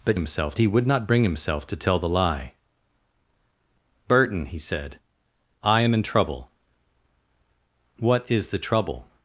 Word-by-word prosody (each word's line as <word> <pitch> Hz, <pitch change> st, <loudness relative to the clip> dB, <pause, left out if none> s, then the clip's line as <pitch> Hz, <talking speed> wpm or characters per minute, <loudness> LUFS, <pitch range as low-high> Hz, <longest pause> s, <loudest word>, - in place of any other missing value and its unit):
But 110 Hz, -5 st, +1 dB
himself 75 Hz, -4 st, -4 dB
he 115 Hz, -1 st, +4 dB
would 120 Hz, +5 st, +2 dB
not 135 Hz, -6 st, +1 dB
bring 120 Hz, 0 st, +4 dB
himself 80 Hz, -5 st, -2 dB
to -, -, -6 dB
tell 90 Hz, -2 st, 0 dB
the 85 Hz, -1 st, -3 dB
lie. 80 Hz, -8 st, -1 dB, 1.5 s
"Burton," 120 Hz, -, +3 dB
he 80 Hz, -, -11 dB
said, 75 Hz, -3 st, -6 dB, 0.6 s
"I 110 Hz, +2 st, +5 dB
am 115 Hz, 0 st, +3 dB
in 110 Hz, -1 st, +2 dB
trouble." 65 Hz, -8 st, -1 dB, 1.5 s
"What 125 Hz, +1 st, +1 dB
is 110 Hz, -4 st, 0 dB
the -, -, -3 dB
trouble?" -, -, -3 dB
95 Hz, 145 wpm, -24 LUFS, 75-115 Hz, 1.5 s, I